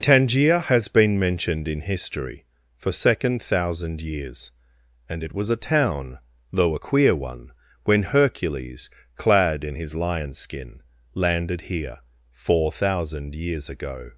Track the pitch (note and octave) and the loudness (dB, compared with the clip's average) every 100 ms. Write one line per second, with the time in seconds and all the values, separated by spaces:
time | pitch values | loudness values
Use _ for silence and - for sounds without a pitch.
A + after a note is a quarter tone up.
0 | - C3+ C3 C3 D3 E3+ D#3 B2 G#2+ A2+ | 6 6 6 4 4 2 2 2 4 4
1 | G#2+ G2+ F#2 F2+ - D#2 D#2 D2+ G2 F#2+ | 6 4 2 0 -2 -2 -2 -4 -4 -6
2 | - D2+ B1+ A#1 _ _ _ _ F#2+ - | -6 -8 -8 -10 _ _ _ _ -2 2
3 | B2 A2+ B2+ B2 - F#2 F2 E2+ E2 D#2+ | 2 2 0 -2 -2 0 0 -4 -6 -6
4 | D#2+ D2+ C2+ A#1+ - _ _ _ _ _ | -6 -6 -8 -12 -18 _ _ _ _ _
5 | _ E2 D#2+ F#2+ G#2 A#2 - D#3 B2 C#2+ | _ -8 -6 -4 -2 -2 0 0 0 -2
6 | C2+ B1+ _ _ _ F#2+ E2+ D2+ - C#3 | -8 -14 _ _ _ 2 2 0 0 4
7 | C#3 D#2+ C2 B1 A#1+ _ _ _ - G#2 | 4 2 -4 -10 -16 _ _ _ 2 2
8 | F2+ C#3+ C#3+ - E2 C#2 B1+ B1+ - _ | 4 2 2 0 -4 -4 -8 -12 -14 _
9 | _ - A2+ G2+ F2 D2+ D2 D2 D#2 D#2+ | _ -4 4 6 4 0 -4 -6 -6 -4
10 | E2+ E2+ C#2+ C#2 - C#2 B1 A1 _ _ | -2 -2 -4 -8 -10 -10 -12 -16 _ _
11 | _ F#2 F2+ E2+ E2+ F2+ - F2 C#2 A1+ | _ -2 0 0 -2 -6 -4 -6 -6 -12
12 | _ _ _ - - E2+ D#2 - G2 F#2 | _ _ _ -10 0 2 2 0 -2 0
13 | D#2+ D2+ C#2+ D#2 E2+ D#2+ C#2+ C#2 C#2+ C2 | -4 -6 -8 -6 -6 -4 -6 -8 -10 -10
14 | A#1+ | -12